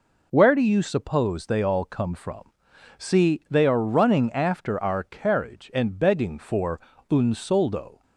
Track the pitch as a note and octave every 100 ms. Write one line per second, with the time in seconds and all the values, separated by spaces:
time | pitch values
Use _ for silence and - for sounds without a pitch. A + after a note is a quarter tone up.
0 | _ _ _ C3+ A3 C#4+ A#3+ G#3 - -
1 | - D3+ A2+ E2+ - A2 G2 F#2+ F#2 -
2 | F#2+ F2 - - - _ _ _ - _
3 | - F#3 E3+ D#3 _ D3 D3+ B2 A2+ B2+
4 | A#3 F3+ A#2 C3+ E3 F3+ - G2+ G2 F#2+
5 | - - G#3 F3+ F2+ - - B2+ A2+ F#2+
6 | F3 F#3+ G#2 D2+ - A2 F2+ E2 - _
7 | _ C#3+ A#2+ A2 - F#3+ D3+ F2+ B1+ -
8 | _